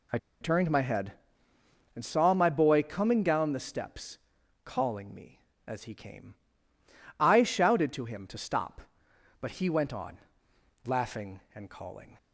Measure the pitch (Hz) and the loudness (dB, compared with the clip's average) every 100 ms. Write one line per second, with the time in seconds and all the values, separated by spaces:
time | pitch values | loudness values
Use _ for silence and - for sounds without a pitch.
0 | _ 117 _ _ - 165 175 147 127 107 | _ -6 _ _ 0 2 4 2 2 -2
1 | 98 - _ _ _ _ _ _ _ - | -4 -12 _ _ _ _ _ _ _ -14
2 | - 160 170 190 170 147 156 151 147 - | -4 2 4 6 4 6 6 6 2 -2
3 | 214 240 175 156 156 131 - - 98 - | 2 2 2 2 0 -2 -6 -8 -8 -12
4 | - - _ _ _ _ - - 131 101 | -16 -18 _ _ _ _ -8 -2 -2 -2
5 | 101 95 - _ _ _ - 107 - 107 | -10 -16 -18 _ _ _ -12 -12 -12 -16
6 | 101 101 101 104 _ _ _ _ _ - | -16 -18 -20 -20 _ _ _ _ _ -20
7 | - - 151 220 247 - 185 233 147 - | -20 0 6 6 6 4 4 4 0 -2
8 | 117 104 95 - - 131 90 - - _ | -8 -10 -12 -14 -4 -2 -4 -12 -20 _
9 | _ _ _ _ 120 - 185 156 139 110 | _ _ _ _ -12 -4 -2 -2 -2 -6
10 | 85 - _ _ _ _ _ _ 120 127 | -10 -14 _ _ _ _ _ _ -4 -2
11 | 117 113 101 95 _ 110 98 - 90 101 | -2 -8 -10 -14 _ -16 -16 -14 -14 -14
12 | - 113 _ | -20 -20 _